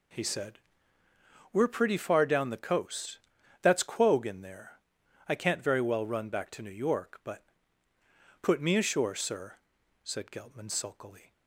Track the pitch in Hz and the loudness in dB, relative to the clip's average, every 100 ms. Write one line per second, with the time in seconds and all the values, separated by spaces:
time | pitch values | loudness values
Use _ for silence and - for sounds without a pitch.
0 | _ - 107 - 104 - _ _ _ _ | _ -8 -6 -6 -8 -14 _ _ _ _
1 | _ _ _ - - 185 240 - 226 196 | _ _ _ -20 -2 2 2 2 0 0
2 | - 160 147 143 131 110 - 175 92 - | 4 4 6 2 0 -6 -2 -2 -2 -10
3 | - - _ _ _ _ 180 180 - - | -12 -16 _ _ _ _ 4 4 0 4
4 | 226 139 113 95 95 95 110 - _ _ | 6 6 0 -10 -14 -16 -20 -20 _ _
5 | _ _ - 151 180 156 139 131 120 113 | _ _ -6 -2 0 0 0 2 2 0
6 | 107 113 110 104 92 - 104 98 143 117 | -2 -4 -4 -6 -6 -12 -14 -6 -2 -2
7 | 90 - - 104 _ _ _ _ _ _ | -4 -14 -12 -12 _ _ _ _ _ _
8 | _ _ _ _ - 147 151 202 214 156 | _ _ _ _ 0 2 4 2 2 0
9 | 110 95 - 101 95 - _ _ _ _ | 0 -2 -6 -8 -10 -18 _ _ _ _
10 | - - - 110 110 131 107 - 104 - | -10 -10 -10 -14 -16 -16 -8 -6 -6 -12
11 | 101 98 _ _ | -20 -20 _ _